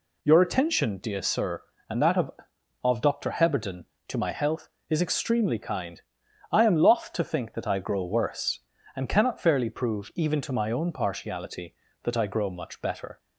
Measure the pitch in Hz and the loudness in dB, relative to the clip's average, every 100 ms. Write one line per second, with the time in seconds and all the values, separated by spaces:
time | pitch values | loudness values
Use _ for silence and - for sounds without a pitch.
0 | _ _ 143 160 180 - 311 - 120 98 | _ _ 6 6 6 2 2 0 -2 -2
1 | 110 98 - - 98 85 _ _ _ 113 | -4 -4 -2 -2 -2 -4 _ _ _ 0
2 | 147 190 147 - - _ _ _ 123 117 | 2 2 -2 -8 -20 _ _ _ 0 2
3 | 143 - - - 170 139 101 90 - _ | 0 0 -6 0 2 2 -4 -8 -14 _
4 | - 123 90 - 147 156 - _ _ 156 | -6 -2 -2 -2 -2 -2 -8 _ _ -2
5 | 175 - - 233 202 113 - 101 87 85 | 0 -4 0 0 2 0 -2 -6 -6 -12
6 | _ _ _ _ - 180 226 165 180 226 | _ _ _ _ -2 2 4 6 6 4
7 | - - - 147 113 - 107 98 95 101 | 0 -6 -2 -2 -4 -6 -2 -2 -2 -4
8 | 90 110 98 - - - _ _ - - | 0 0 -2 -4 -8 -8 _ _ -12 -6
9 | 135 196 240 - 175 139 123 - 120 107 | 0 2 2 2 2 2 0 -2 -2 -2
10 | 104 - 156 147 - 123 107 120 175 139 | -6 -4 0 0 -2 -2 0 -2 -2 -2
11 | 107 95 110 90 90 - 87 _ _ _ | -2 -2 -8 -8 -6 -8 -10 _ _ _
12 | - 117 104 110 101 90 82 - - - | -4 -2 0 0 -2 -4 -10 -6 -6 -6
13 | - - _ | -10 -14 _